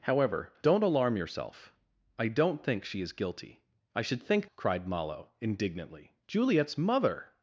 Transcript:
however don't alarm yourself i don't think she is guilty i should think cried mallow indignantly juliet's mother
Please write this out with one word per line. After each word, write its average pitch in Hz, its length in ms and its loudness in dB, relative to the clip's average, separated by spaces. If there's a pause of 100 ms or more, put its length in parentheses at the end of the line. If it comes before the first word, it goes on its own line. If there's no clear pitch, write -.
however 131 600 0
don't 190 220 4
alarm 127 340 2
yourself - 560 -6 (440)
i 117 100 0
don't 147 360 2
think 107 200 -2
she - 180 -6
is 87 120 -6
guilty - 480 -6 (340)
i 117 60 0
should 120 200 -2
think 202 340 0
cried 90 320 -2
mallow 80 420 -4 (100)
indignantly 90 760 -4 (140)
juliet's 196 500 2
mother 180 520 0 (120)